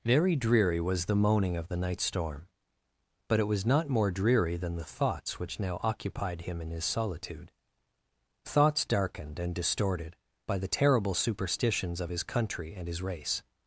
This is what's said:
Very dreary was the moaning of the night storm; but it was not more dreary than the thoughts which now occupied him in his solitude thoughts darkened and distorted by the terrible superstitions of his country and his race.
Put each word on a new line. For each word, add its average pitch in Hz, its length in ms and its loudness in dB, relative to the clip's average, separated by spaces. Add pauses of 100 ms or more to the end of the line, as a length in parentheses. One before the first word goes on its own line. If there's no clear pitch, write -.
Very 160 320 4
dreary 110 460 4
was 87 240 0
the 104 100 2
moaning 101 400 4
of 85 120 -4
the 90 100 -2
night 90 240 -2
storm; 80 460 -4 (800)
but 110 120 4
it 107 40 4
was 104 220 0
not 143 220 4
more 113 220 4
dreary 92 480 2
than 87 180 -2
the 85 80 -4
thoughts - 560 -4
which - 200 -6
now 92 240 -2
occupied 95 580 -4
him 85 200 -6
in 80 80 -6
his 82 160 -4
solitude 82 680 -6 (920)
thoughts 147 400 2
darkened 85 520 -2
and 87 160 -2
distorted 87 640 -2 (300)
by 98 120 -2
the 92 100 -4
terrible 117 460 2
superstitions 92 880 -2
of 82 100 -4
his 85 160 -4
country - 500 -4
and 87 140 -8
his 85 140 -4
race. 90 400 -6 (240)